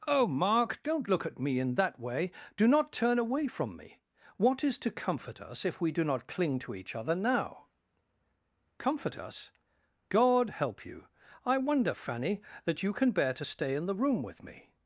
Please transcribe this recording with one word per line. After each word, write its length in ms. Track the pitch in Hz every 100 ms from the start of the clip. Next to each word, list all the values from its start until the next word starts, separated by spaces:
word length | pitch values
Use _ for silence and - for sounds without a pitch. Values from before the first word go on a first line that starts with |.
| -
"Oh, 180 | 285
Mark, 540 | 226 135 190 226 233 -
don't 260 | 294 320 254
look 200 | 190 156
at 120 | -
me 200 | 139 127
in 160 | 127
that 240 | 127 190 -
way. 320 | 117 127 180 - - -
Do 100 | 226
not 240 | 294 302
turn 280 | - 240 240
away 280 | 226 277 285
from 300 | - 120 82
me. 220 | 78 - _ _ - -
What 260 | 220 262
is 140 | 285 -
to 140 | 233
comfort 500 | - - 151 - -
us 240 | 92 123 185
if 160 | -
we 100 | 165
do 120 | 156 156
not 220 | 131 -
cling 300 | - 170 131
to 140 | -
each 220 | 98 - 113
other 180 | 120
now?" 520 | 170 220 247 113 - _ _ _ _ _ _ _ _ _ _ _ _
"Comfort 400 | 254 302 151 -
us! 340 | 98 - - _ _ _ _ _ _
God 440 | 202 247 247 240
help 340 | - 135 104 -
you! 220 | - - _ - -
I 140 | 247 262
wonder, 360 | 262 294 185
Fanny, 480 | 107 - 120 139 202 - -
that 180 | - 156
you 120 | 196
can 180 | 196 262
bear 220 | 190 135
to 120 | 127
stay 300 | 147 - 139
in 140 | 139 180
the 100 | 190
room 240 | 277 220
with 220 | 104 -
me." 320 | - - - _